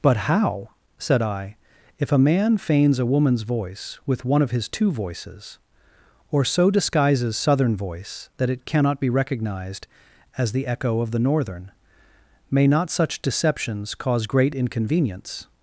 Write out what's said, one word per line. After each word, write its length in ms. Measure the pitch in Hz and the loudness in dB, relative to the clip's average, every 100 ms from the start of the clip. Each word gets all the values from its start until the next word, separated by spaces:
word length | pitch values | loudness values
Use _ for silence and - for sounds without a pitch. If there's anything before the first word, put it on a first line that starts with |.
"But 160 | 143 117 | 2 2
how," 540 | 95 180 180 98 110 _ _ _ | 0 0 0 -2 -12 _ _ _
said 240 | - 123 | 0 0
I, 360 | 110 98 98 - _ _ _ _ | 2 -4 -8 -14 _ _ _ _
"if 120 | 139 | 2
a 60 | 139 | 4
Man 400 | 139 175 214 220 | 4 4 2 0
feigns 400 | - 147 143 127 | 2 4 4 4
a 80 | |
Woman's 380 | 120 143 143 123 | 2 2 4 2
voice 560 | 107 120 92 98 - - - | 0 -4 -6 -10 -14 -10 -4
with 180 | 127 | -4
one 160 | 127 147 | 0 0
of 80 | 135 | 2
his 180 | 123 - | -2 -4
two 240 | - 214 | 0 0
voices, 680 | 127 92 82 - 90 - - _ _ _ _ _ _ _ | 0 -6 -8 -14 -16 -20 -20 _ _ _ _ _ _ _
or 120 | 143 | 0
so 280 | 131 - 180 | 0 2 4
disguises 680 | 196 - 160 143 135 120 110 | 2 0 2 2 2 0 -2
Southern 380 | - 139 123 | 0 2 2
voice 540 | 104 98 85 95 - - - | 0 -4 -8 -12 -16 -20 -4
that 120 | 127 | -4
it 160 | 127 | -4
cannot 340 | - 156 143 143 | -2 2 2 0
be 120 | 131 | 0
recognized 760 | 127 131 123 110 95 92 98 - _ _ _ _ - | 0 -2 -2 -4 -4 -8 -12 -16 _ _ _ _ -4
as 120 | 117 | -2
the 140 | 123 | -2
echo 360 | 131 120 123 113 | -4 -2 0 0
of 100 | 113 | 0
the 80 | 113 | 0
Northern? 500 | 127 156 120 90 95 _ _ _ _ _ _ _ _ | 2 0 -2 -8 -14 _ _ _ _ _ _ _ _
May 160 | 135 | 4
not 240 | 139 147 180 | 4 4 0
such 320 | - 160 - | -2 -2 -2
deceptions 720 | 143 - 160 147 - 104 104 | -4 0 -2 -2 -6 -6 -8
cause 320 | - 131 120 | -6 -2 -2
great 320 | 110 131 135 | 0 2 2
inconvenience? 960 | 143 123 120 110 165 127 92 - - - _ | 0 -2 -2 0 0 0 -4 -12 -16 -18 _